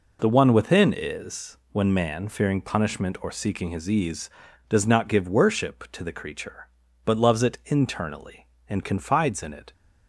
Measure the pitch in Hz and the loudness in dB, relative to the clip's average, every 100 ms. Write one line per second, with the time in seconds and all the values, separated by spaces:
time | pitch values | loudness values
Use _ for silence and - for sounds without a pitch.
0 | _ _ 110 123 131 110 - 185 180 - | _ _ 2 6 6 6 4 4 4 2
1 | 76 85 - - - - _ 104 98 95 | -6 -8 -10 -14 -14 -20 _ 0 2 2
2 | 82 76 101 - 101 95 - 107 107 - | 0 -4 -10 -2 0 0 -2 0 0 -2
3 | 95 90 87 - 107 - 87 85 85 107 | -6 -6 -10 -6 -6 -4 -8 -6 -2 -2
4 | 85 78 - - - _ _ 110 107 117 | -2 -6 -12 -18 -20 _ _ 0 4 2
5 | 104 107 90 104 208 - 78 - - - | 2 -2 0 2 2 0 -8 -10 -18 -10
6 | 85 - 80 73 - - - _ _ _ | -10 -10 -14 -12 -16 -16 -20 _ _ _
7 | - 110 117 113 120 - - 147 127 - | -2 4 4 4 0 -2 -2 0 0 -2
8 | 80 73 - - _ _ _ 101 - 95 | -8 -8 -16 -20 _ _ _ -6 -2 -4
9 | - 143 156 101 78 73 - _ _ _ | 0 2 2 -4 -10 -14 -20 _ _ _